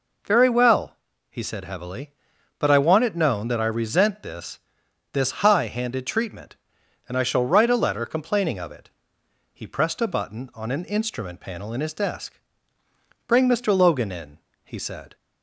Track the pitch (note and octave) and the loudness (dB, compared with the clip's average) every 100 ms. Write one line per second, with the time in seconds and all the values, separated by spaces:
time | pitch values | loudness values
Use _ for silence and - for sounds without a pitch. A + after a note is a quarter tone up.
0 | _ _ - A3 B3+ A#3 B3 F#3 D#2+ _ | _ _ 0 4 4 6 4 4 0 _
1 | _ _ _ - - G#2 F2+ F#2 F2 G2 | _ _ _ -8 -6 -8 -8 -8 -8 -10
2 | D3 _ _ _ _ _ D3 C#3+ D3 G3 | -10 _ _ _ _ _ 4 4 6 4
3 | A#3+ E3 D#3 G#2+ A2+ A#2 A2+ A2+ A2+ C#3+ | 2 0 0 0 -2 0 0 -2 0 2
4 | G#3+ F#3 F#2 E2+ - - _ _ _ _ | 2 0 -10 -10 -12 -18 _ _ _ _
5 | _ C#3 C3 - G#3 F#3 A2+ A#2 B2 B2+ | _ -2 -2 2 4 4 0 -4 -4 -6
6 | C3 A3 A3+ G2 D2+ - _ _ _ _ | -4 -4 -4 -10 -18 -20 _ _ _ _
7 | _ B2+ B2 C3 B2 F#3 A#3 B3 C3 G2 | _ -4 0 0 4 4 4 2 0 -2
8 | A#2 - - G#3 F#3 G2 E2 D2 - _ | -6 -6 -2 -2 0 -4 -8 -12 -20 _
9 | _ _ _ _ _ _ A2 - D#3+ - | _ _ _ _ _ _ -10 -2 -2 -2
10 | A3 C3 F#2+ G#2+ B2+ - A2+ C#3+ F3+ G#3 | -4 -2 -4 -8 -12 -8 -6 -6 -4 -4
11 | A3 - F#2+ F2 - F2 G#2 A#2+ D3+ - | -4 -6 -8 -10 -10 -8 -6 -4 -6 -4
12 | G3 G2 - _ _ _ _ _ _ _ | -4 -4 -12 _ _ _ _ _ _ _
13 | _ _ _ B3 B3+ A#3+ - F#3+ F3+ C#3 | _ _ _ 2 4 2 2 6 6 4
14 | G#2 F2+ D2+ D2 _ _ _ G#2 - E2+ | -2 -4 -10 -18 _ _ _ -10 -8 -10
15 | D2 - _ _ | -14 -20 _ _